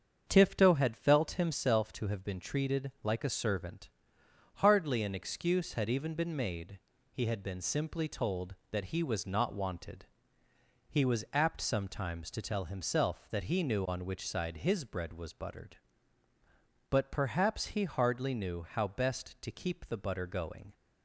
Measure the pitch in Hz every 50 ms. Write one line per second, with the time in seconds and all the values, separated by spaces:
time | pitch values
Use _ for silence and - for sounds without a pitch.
0 | _ _ _ _ _ _ - 196 196 - - - 190 185 170 135 139 117 113 -
1 | - 143 147 147 160 - - - 175 165 147 - - 131 113 110 107 - - -
2 | 113 98 104 95 98 104 95 92 - - - 139 139 131 135 135 131 135 _ _
3 | - 107 110 113 - 127 - - - 113 98 90 92 87 95 - - - _ _
4 | _ _ _ _ _ _ _ - - _ _ - - 208 208 202 165 151 131 113
5 | 107 101 98 92 - - - - - 170 180 185 170 - - 123 107 101 120 135
6 | 147 160 160 151 170 175 160 147 123 95 87 85 82 95 101 - _ _ _ _
7 | _ _ _ - 120 110 117 101 98 101 92 90 87 - - 147 156 156 - 165
8 | 160 151 - - 123 104 95 90 92 90 98 _ _ _ - 104 101 - - 170
9 | 170 139 113 98 - 98 95 104 117 - 110 101 98 92 90 87 - 92 90 92
10 | - _ _ _ _ _ _ _ _ _ _ _ _ _ _ _ _ _ - 151
11 | 135 127 120 110 107 _ - 143 156 165 - - - - - 104 98 92 - -
12 | 98 87 85 85 80 - - - - - 107 98 92 78 98 95 - - - 160
13 | 131 92 87 - - - - 104 90 98 165 190 170 135 110 101 95 90 90 90
14 | 90 92 95 - - - - 95 85 82 80 80 90 165 214 180 135 - - 92
15 | 85 82 82 82 85 78 - _ 92 87 - - - - - - _ _ _ _
16 | _ _ _ _ _ _ _ _ _ _ _ _ _ _ _ _ _ _ - 135
17 | - - - - 139 120 104 170 190 220 - - - - - 208 202 156 - -
18 | 123 123 123 120 127 135 131 117 98 90 87 85 82 - - 117 107 95 101 -
19 | 127 131 123 - - - - _ - 117 - - - 180 175 _ - - 117 104
20 | - 98 92 92 90 90 - 92 82 78 - - - - - _ _ _ _ _